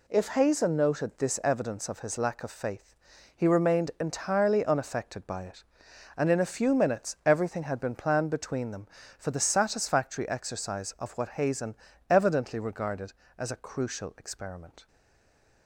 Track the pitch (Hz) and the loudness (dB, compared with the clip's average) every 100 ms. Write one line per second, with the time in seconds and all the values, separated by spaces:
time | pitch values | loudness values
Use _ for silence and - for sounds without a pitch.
0 | _ 208 - 269 285 302 190 151 147 151 | _ 0 2 4 4 4 2 4 2 2
1 | 123 _ 131 - - 123 113 104 - 107 | -6 _ -2 0 0 0 -2 -6 -8 -8
2 | 110 120 117 - 120 - 113 98 _ _ | -8 -2 -2 -4 -12 -8 -8 -8 _ _
3 | _ - - _ 165 170 170 170 170 - | _ -20 -20 _ 4 6 4 2 0 -4
4 | 165 - - 196 208 208 - 147 127 123 | -6 -6 -2 2 4 2 2 0 0 -6
5 | - 101 - 92 92 - _ _ - - | -6 -14 -8 -10 -10 -16 _ _ -20 -20
6 | - - 160 175 180 - 247 269 170 113 | -16 -2 2 2 2 0 2 4 2 0
7 | - - 151 156 175 170 151 127 127 120 | -6 0 4 4 2 -4 -4 -4 -4 -2
8 | 156 151 156 156 - 131 117 101 104 - | 2 2 2 -4 -4 -4 -4 -8 -12 -20
9 | - - - 135 - 196 214 220 - 135 | -20 -6 -4 -2 0 2 2 -2 0 0
10 | 127 - 117 123 - 120 - 98 95 - | 0 -6 -4 -4 -6 -8 -6 -6 -6 -10
11 | 120 - 120 - 143 135 113 107 - _ | -10 -6 -6 -2 -2 -2 -6 -10 -20 _
12 | _ 180 196 151 123 113 110 101 104 101 | _ 6 6 2 -2 -6 -6 -4 -4 -4
13 | 98 _ _ - 123 123 - - 123 - | -8 _ _ -10 -8 -8 -8 -4 -4 -4
14 | 98 - - - 98 90 82 - _ _ | -10 -12 -16 -12 -10 -12 -16 -20 _ _
15 | _ _ _ _ _ _ | _ _ _ _ _ _